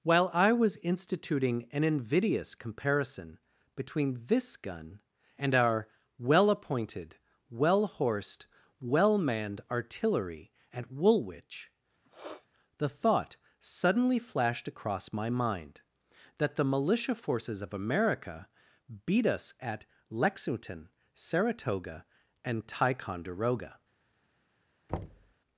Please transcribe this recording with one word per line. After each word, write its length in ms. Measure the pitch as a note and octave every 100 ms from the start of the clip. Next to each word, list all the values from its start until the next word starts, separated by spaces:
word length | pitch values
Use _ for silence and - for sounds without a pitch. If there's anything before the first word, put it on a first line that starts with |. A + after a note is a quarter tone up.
While 280 | D#3 E3+ F#3
I 180 | F3 G3+
was 260 | A#3+ A3 -
instituting 880 | E3+ F3+ - F3+ - C#3+ C3 A#2+ A#2
an 120 | C#3+
invidious 720 | D#3+ D3+ A2 D#3+ G#3 A#2 D#2
comparison 840 | - A#2 G#2 C#3+ C#3+ B2+ - E2 D#2+ _ _ _
between 480 | - C3 D#3+ C#3 B2+
this 320 | A#2+ B3 - -
gun 420 | G2 E2 D#2+ G2 _ _ _ -
and 160 | C#3
our 360 | C3 A#2+ A2+ G#2+ _ _ -
well 320 | A#2+ D#3+ G#3
appointed, 680 | G#3 - B2+ G#2+ G2 E2 - _ _ _
well 340 | A#2 D3+ G3
horsed, 640 | G#3 - C3 G#2 - - - _ _ _
well 380 | A#2+ D3 G#3 G#3
manned 420 | D3+ A2 G#2+ G2+ -
artillery 840 | A#2+ A#2+ - A3+ D#3+ F#2 D#2 F2+ _ _
at 200 | B2+ A#2
Woolwich, 800 | C3 F#3+ A3 G2+ D2+ _ - - _ _ _ _ - - - _ _ _ _
the 100 | D3
thought 460 | - A3+ E3 D#2+ - _ _
suddenly 640 | - - F3 G3+ B3+ B3
flashed 480 | - C#3 A#2+ A#2+ -
across 440 | - A2 F#2+ -
my 160 | G#2+ A2
mind 520 | B2 A#2+ F#2+ D2+ - _ _ _ _ - -
that 160 | D3
the 100 | -
militia 520 | C3+ C3+ C#3+ A#3 - A3+
forces 440 | - A#2+ - G2+
of 140 | G2
America 720 | G2 G#2 D3+ A3 C#3+ - D#2+ F#2 _ _ _ - G#2+ -
beat 200 | G#3 G#3+
us 280 | G#2 - -
at 260 | B2+ G#2+ - _ _
Lexington, 760 | A2 F3+ - - A#2 - E2+ D#2 _ _ -
Saratoga, 880 | - E3 A#3 A#3 - G2 F2 E2 - _ _ _
and 240 | C3 A2+ -
Ticonderoga. 1120 | - B2+ B2 - F2+ F2 F2+ A#2+ A#2+ E2+ - _ _ _ _ _ _ _ _ _ _ _ - - - _ _ _